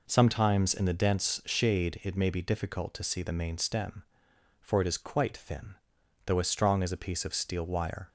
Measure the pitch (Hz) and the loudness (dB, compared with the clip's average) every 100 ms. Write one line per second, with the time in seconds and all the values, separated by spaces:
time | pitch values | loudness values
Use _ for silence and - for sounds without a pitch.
0 | - - 120 113 107 101 95 - 95 90 | 2 6 6 6 4 4 2 2 0 4
1 | 101 98 - - - - 117 98 87 - | 2 2 -2 -6 -4 0 2 2 0 -2
2 | 101 95 95 90 90 107 95 - 82 - | -4 0 0 0 -2 -2 -2 -4 -6 -6
3 | - 92 87 85 82 82 - 110 101 92 | -6 -4 -4 -2 -2 -4 -2 -2 -4 -10
4 | - _ _ _ _ _ - 104 90 - | -20 _ _ _ _ _ 0 2 2 -2
5 | - - 123 - - 73 98 95 _ _ | -4 -2 -2 -4 -10 -10 -10 -18 _ _
6 | _ _ - 90 87 - 104 98 90 90 | _ _ -2 0 0 2 2 2 0 -4
7 | - 87 92 - - 87 85 87 82 - | -6 -6 -6 -6 -6 -4 -2 -2 -2 -6
8 | 92 | -12